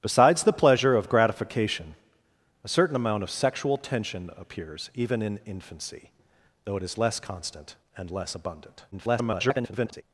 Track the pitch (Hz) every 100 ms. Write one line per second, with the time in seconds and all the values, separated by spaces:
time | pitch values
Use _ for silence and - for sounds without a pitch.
0 | - - 131 170 - - 147 127 135 120
1 | 98 117 113 - 107 123 107 - 80 78
2 | _ _ _ _ _ _ - - 175 135
3 | 117 107 95 - 135 - 143 139 - 120
4 | 104 92 87 - 92 - 80 76 - 123
5 | 120 120 107 101 - 95 - 80 - 80
6 | - _ _ _ _ _ - 98 90 -
7 | 113 - - 92 - 78 76 - _ -
8 | 87 95 87 87 90 80 - - - 98
9 | 113 117 120 95 123 135 117 - 117 -
10 | _